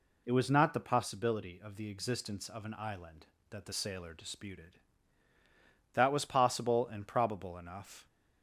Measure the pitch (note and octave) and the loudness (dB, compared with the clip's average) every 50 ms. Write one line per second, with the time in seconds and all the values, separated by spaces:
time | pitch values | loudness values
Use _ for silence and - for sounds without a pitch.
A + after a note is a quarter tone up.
0 | _ _ _ _ _ A#2+ B2 B2+ B2 B2 C#3 C#3+ D#3 D#3+ - A#2 - - B2 A#2+ | _ _ _ _ _ 2 4 4 4 6 8 8 8 6 4 -4 0 2 2 2
1 | - - - G2+ A2+ A#2 A2+ G#2+ F#2+ F#2 F2 F2+ G#2 G#2+ G2 G#2+ A2 G#2 G2+ F#2 | 2 0 -6 -2 0 0 0 0 -4 -8 -14 -12 -14 -12 -10 -8 -8 -8 -6 -6
2 | - B2 B2 A2+ - - G#2 F#2+ - - F#2+ A2+ G2+ G#2+ A2 F#2 G#2+ A2 G2+ F2+ | -4 -4 -4 -4 -4 -6 -8 -8 -8 -10 -10 -10 -10 -10 -8 -6 -6 -6 -6 -8
3 | F2 E2 D#2+ D#2 - _ _ _ _ _ - G#2 F#2 - G2 - - G#2+ F#2+ F#2 | -10 -14 -16 -18 -20 _ _ _ _ _ -14 -12 -10 -8 -6 -4 -4 -4 -6 -6
4 | F2 E2 D#2+ - - - - _ - G2+ F#2 E2 D#2+ E2+ - _ _ _ _ _ | -8 -10 -14 -14 -12 -12 -12 _ -10 -12 -12 -12 -16 -20 -20 _ _ _ _ _
5 | _ _ _ _ _ _ _ _ _ _ _ _ _ _ _ _ _ _ _ A#2+ | _ _ _ _ _ _ _ _ _ _ _ _ _ _ _ _ _ _ _ 6
6 | B2 C#3 C#3+ C#3+ - - - C3+ B2+ B2 - - A#2+ A#2+ A#2 A#2 B2 - A2 G2+ | 6 6 6 0 -2 2 4 6 6 6 4 0 0 2 2 2 2 0 -6 -10
7 | G2+ - - B2+ A#2 G#2+ A2 F2+ F#2+ F#2 F2 F2 E2+ F2 F2+ G2 F#2+ - - - | -10 -2 0 2 2 2 0 -6 -8 -10 -10 -10 -12 -12 -12 -12 -14 -14 -18 -20
8 | - _ _ _ _ _ _ _ | -20 _ _ _ _ _ _ _